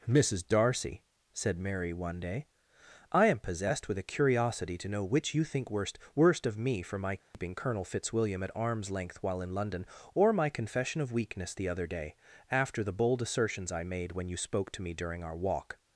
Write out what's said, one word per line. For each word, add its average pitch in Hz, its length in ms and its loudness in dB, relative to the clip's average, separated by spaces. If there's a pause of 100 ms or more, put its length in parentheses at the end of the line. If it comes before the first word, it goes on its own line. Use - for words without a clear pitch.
"Missus 117 340 4
Darcy," - 640 2 (260)
said 92 280 -2
Mary 92 340 -2
one 87 260 -6
day, 90 280 -6 (640)
"I 202 160 6
am 165 100 4
possessed 95 500 -2
with 98 120 -2
a - 140 -10
curiosity 120 680 2
to 95 100 -6
know 104 160 -2
which 127 300 0
you 156 80 4
think 135 260 -2
worst 101 300 -2 (160)
worst 156 320 6
of 107 100 -2
me 113 240 0
for 101 160 -6
my 98 180 -2
keeping - 380 -8
Colonel 110 300 -2
Fitzwilliam 104 580 0
at 95 140 -4
arm's 110 340 -2
length 95 280 -4
while 92 260 -2
in 90 100 -4
London, 95 320 -2 (300)
or 214 180 6
my 160 160 2
confession 127 520 -2
of 127 120 -4
weakness 113 400 -2
the 95 160 -2
other 87 160 -2
day, 80 300 -6 (340)
after 131 340 0
the 98 80 -2
bold 117 300 2
assertions 104 500 0
I 85 120 -2
made 90 300 -4
when 90 140 -4
you 90 100 -4
spoke - 340 -2
to - 100 -10
me 87 140 -6
during 85 280 -6
our 82 140 -6
walk?" 87 420 -2 (160)